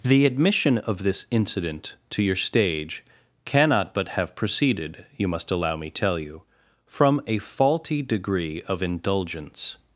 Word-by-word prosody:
The 135 +2 +6
admission 145 - +4
of 105 -3 -4
this 95 -1 -1
incident 95 -9 -2
to 105 - 0
your 95 -2 +2
stage 85 -6 0 0.4
cannot 145 +1 +4
but - - -2
have - - -3
proceeded, 105 - -1
you 100 - -1
must 85 0 -3
allow 85 -3 0
me 75 -1 -9
tell 95 0 0
you, 80 0 -10 0.5
from 145 0 +3
a 110 -1 0
faulty 145 +8 0
degree 95 - -3
of 95 -2 -3
indulgence. 90 -3 -3
100 Hz, 145 wpm, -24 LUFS, 85-130 Hz, 0.5 s, The